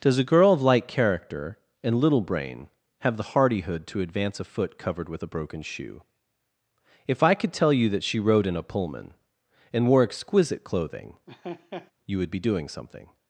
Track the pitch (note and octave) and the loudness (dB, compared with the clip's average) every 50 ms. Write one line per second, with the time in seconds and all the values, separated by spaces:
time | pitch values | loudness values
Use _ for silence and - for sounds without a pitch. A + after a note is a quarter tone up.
0 | - C#3+ B2+ C3 B2+ - D#3+ E3 F#3 G3+ F#3+ C#3+ C3 C3 B2+ B2 - - - C#3 | 4 2 2 2 2 4 6 6 6 6 4 4 4 4 4 4 2 -2 -2 0
1 | A#2+ G#2 F#2 E2 - _ D#2+ D2 C#2+ E2 G#2+ _ _ _ _ _ - A#2 A#2 A#2+ | 2 2 0 -2 -4 _ -10 -8 -8 -8 -12 _ _ _ _ _ -4 -2 0 2
2 | C#3 D#3+ D3 B2 F#2 E2 F#2+ D#2 C#2 C2 B1 A#1+ C#2 _ _ _ _ _ _ _ | 2 4 2 2 0 -2 -4 -4 -4 -8 -10 -14 -16 _ _ _ _ _ _ _
3 | - C3 A2+ G#2+ G#2 - - C#3+ C3+ B2+ A#2 G2 E2 E2+ E2+ D#2+ D#2+ - - G#2 | -4 -4 -2 -2 -8 -2 2 4 4 4 2 0 -2 -4 -8 -8 -8 -8 -6 -6
4 | F#2 E2+ - G#2 G2+ G2+ - - F#2+ - _ - G2 E2+ - - - G2 E2 E2+ | -6 -4 -4 -4 -4 -4 -4 -8 -14 -8 _ -4 -4 -4 -6 -8 -6 -6 -6 -6
5 | E2 D#2 D#2+ D#2+ - D#2+ - E2 D#2 - - D#2 D#2 - - - C#2 G#1 G1+ - | -8 -10 -8 -10 -10 -8 -8 -8 -8 -8 -10 -12 -12 -12 -12 -12 -12 -14 -14 -20
6 | _ _ _ _ _ _ _ _ _ _ _ _ _ _ _ _ _ _ _ _ | _ _ _ _ _ _ _ _ _ _ _ _ _ _ _ _ _ _ _ _
7 | _ - B2+ - - E3 G3+ - - F3+ - - E3 D3+ D3 B2+ A#2 G#2+ G2 F#2+ | _ -4 0 2 4 4 4 2 0 -4 0 2 2 4 4 4 2 2 2 -2
8 | - - - A2+ G2+ A2 A2 G#2+ G2 F#2+ F2 E2+ E2 - - G#2 F#2 D#2 C#2 A1+ | -4 -4 -4 0 2 4 4 4 4 2 -2 -4 -6 -6 -4 -4 -4 -4 -8 -12
9 | G1+ G1+ - _ _ _ _ _ _ _ _ _ _ _ - A#2 A#2+ A#2+ C3+ C3 | -14 -16 -20 _ _ _ _ _ _ _ _ _ _ _ -2 0 4 4 6 6
10 | B2 - - - - - - G3+ E3+ - - - _ - - F2+ D#2+ D2 - - | 4 2 -2 -14 -10 2 2 2 2 2 -2 -8 _ -4 -2 -2 -2 -2 -8 -14
11 | - - - _ _ - - _ _ F3+ E3+ - _ _ - E3+ - _ _ _ | -16 -16 -20 _ _ -20 -20 _ _ -14 -14 -14 _ _ -16 -16 -16 _ _ _
12 | _ - G2 F#2 F2+ D#2+ G2 F#2+ F2 A2+ G#2 F2 D2 C2+ - D2+ A#1+ - - - | _ -6 -4 -4 -4 -4 -6 -4 -2 0 -2 -2 -4 -8 -12 -14 -16 -16 -18 -20
13 | - - _ _ _ | -20 -20 _ _ _